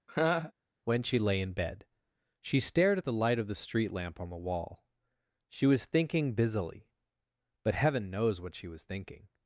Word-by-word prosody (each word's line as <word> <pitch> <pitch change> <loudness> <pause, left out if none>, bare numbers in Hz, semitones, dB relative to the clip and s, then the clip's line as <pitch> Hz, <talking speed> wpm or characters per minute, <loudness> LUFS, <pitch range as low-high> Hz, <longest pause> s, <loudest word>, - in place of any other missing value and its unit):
When 120 +1 +2
she 125 +1 +2
lay 100 -3 +2
in 95 0 -4
bed, - - -5 0.5
she 135 - +2
stared 180 +10 +4
at 185 - -3
the 130 - -2
light 115 +1 +2
of 110 -2 -2
the 105 - -4
street 110 0 -1
lamp 90 -3 -6
on 90 -1 -8
the 85 - -10
wall. 85 0 -6 0.6
She 135 - 0
was 135 -5 +5
thinking 160 -5 +2
busily: 110 -6 -1 0.7
but - - +2
heaven 130 -9 +2
knows 105 -1 0
what 90 -2 -11
she 90 - -10
was 80 -3 -14
thinking. 95 +2 -11
110 Hz, 180 wpm, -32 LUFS, 95-130 Hz, 0.7 s, was